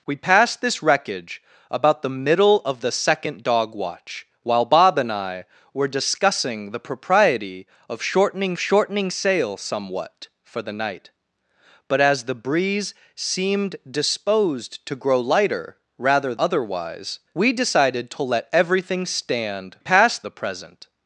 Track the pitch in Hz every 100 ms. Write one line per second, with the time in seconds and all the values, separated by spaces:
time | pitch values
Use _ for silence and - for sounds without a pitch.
0 | - 143 - 190 226 - 247 - 156 143
1 | - 95 87 - _ _ _ 123 147 156
2 | 131 131 135 170 208 208 135 123 123 -
3 | - 156 147 110 123 117 113 107 90 85
4 | - - - _ 117 120 117 151 185 151
5 | 120 104 95 92 - _ _ 131 139 135
6 | - - 196 - 135 110 101 117 - 131
7 | - 190 202 120 101 92 - _ _ 117
8 | - 185 196 185 190 175 - 196 208 202
9 | 190 - 196 185 113 95 - 107 98 92
10 | 80 _ - _ _ 120 107 104 110 90
11 | - _ _ _ _ _ _ _ _ 135
12 | 143 139 117 123 127 160 190 202 196 -
13 | _ - - - 190 196 196 - 135 135
14 | 143 - - 220 196 131 104 - - 135
15 | 139 131 123 170 196 101 85 _ _ _
16 | 127 139 131 113 170 175 110 90 82 87
17 | 98 - _ 151 233 240 247 165 135 123
18 | 120 - 131 117 - 165 170 185 180 185
19 | 180 - - 123 110 98 95 - - 185
20 | 226 - 104 - 107 104 82 87 - _